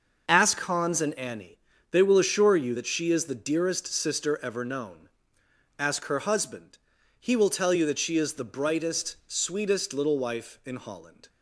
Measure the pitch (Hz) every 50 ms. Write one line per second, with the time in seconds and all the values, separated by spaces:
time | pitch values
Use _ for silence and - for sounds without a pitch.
0 | _ _ _ _ _ - 165 180 208 202 - - - - 180 175 170 170 170 151
1 | 160 143 139 131 127 123 120 107 92 87 - _ _ _ _ _ _ _ - 180
2 | 196 196 196 190 180 190 - 202 208 208 196 165 131 123 120 117 117 - - -
3 | 170 170 170 160 151 - 131 110 101 135 151 165 175 185 180 - - - - -
4 | - 160 139 - - 147 147 - - 123 110 120 120 123 135 135 117 95 87 80
5 | 80 _ _ _ _ _ _ _ _ _ _ _ _ _ _ - 143 147 - -
6 | - - 147 135 - 202 214 208 - 117 110 87 82 _ - _ _ _ _ _
7 | _ _ _ _ - - 254 226 208 190 - - 190 180 180 170 160 147 139 -
8 | - - 165 160 156 139 - - 123 98 - 131 143 151 160 160 156 165 160 -
9 | - - - _ _ _ - - - - 170 208 214 190 202 185 - - - 139
10 | 143 151 151 139 127 120 117 117 110 - - _ _ 135 127 120 - - 98 87
11 | 82 82 82 _ - _ _ _